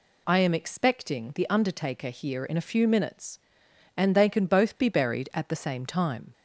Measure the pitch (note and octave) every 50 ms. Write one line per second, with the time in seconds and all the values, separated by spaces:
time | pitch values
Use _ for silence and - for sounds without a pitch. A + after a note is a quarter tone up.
0 | _ _ _ _ _ - F3 F#3+ F#3 F3 E3 D#3+ - - - - - C4 B3 -
1 | - - D3 A#2+ A2+ A#2+ D3 - F3+ - G3 G#3+ A3 F#3+ - - - C#3 B2+ -
2 | - B2+ A#2+ - - C#3+ C3 B2+ C3+ - D#3 E3+ - - - A3+ A#3 A3+ A3 G#3+
3 | E3 - - _ - - - _ _ _ _ _ _ _ _ _ _ _ _ -
4 | F#3 G3 F#3 G3+ G#3 G#3+ - G#3+ G3 E3+ G3 F#3 A3 G#3+ - _ B3+ A#3+ - D3+
5 | C3+ A#2+ A#2 A#2 C3 - - D#3+ D3+ _ D#3+ - - D#3 C3 B2 B2+ - - F3+
6 | F3+ D#3 B2 - - - A#2 _